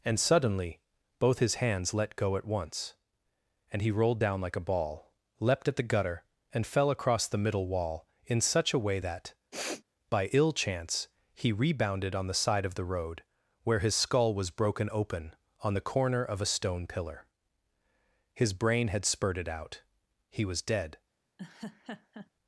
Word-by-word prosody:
And 115 -2 +1
suddenly 100 - +3 0.4
both 125 +1 +4
his 115 -6 +4
hands 95 -8 0
let 105 0 -1
go 100 -1 0
at 95 - -4
once, 105 -7 -4 0.8
and 105 -1 -3
he 110 - +3
rolled 115 +2 +3
down 100 -4 +1
like 90 -1 -5
a 95 -4 -5
ball, 80 -5 -3 0.3
leapt 130 +6 +2
at 145 - +2
the 135 - 0
gutter, 100 -8 0 0.3
and 115 -2 0
fell 140 +5 +3
across 120 -6 +2
the - - -3
middle 100 -2 0
wall 85 -3 -3 0.2
in 120 -1 +1
such 165 +8 +4
a 145 - +4
way 100 -4 -1
that, 90 -1 -7 0.8
by 95 - +1
ill 150 +4 +6
chance, 85 - -1 0.3
he 120 - +1
rebounded 105 - 0
on 95 0 -2
the 95 - -4
side 100 0 +3
of 90 - -4
the 95 - -5
road, 85 -2 -5 0.4
where 115 -2 +2
his 110 -3 +2
skull 115 +1 +4
was 95 -3 -2
broken 105 +3 -1
open 95 -7 -4 0.3
on 105 -2 -1
the 95 - -1
corner 130 -2 +1
of 105 -4 -5
a 105 - -1
stone 90 -1 0
pillar. - - -8 1.1
His 115 -6 +2
brain 115 +4 +2
had 105 -2 -2
spurted 90 -4 +1
out. 80 -1 -9 0.5
He 110 - -2
was 90 -3 -2
dead. 95 -9 -3
105 Hz, 170 wpm, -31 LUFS, 90-115 Hz, 1.1 s, ill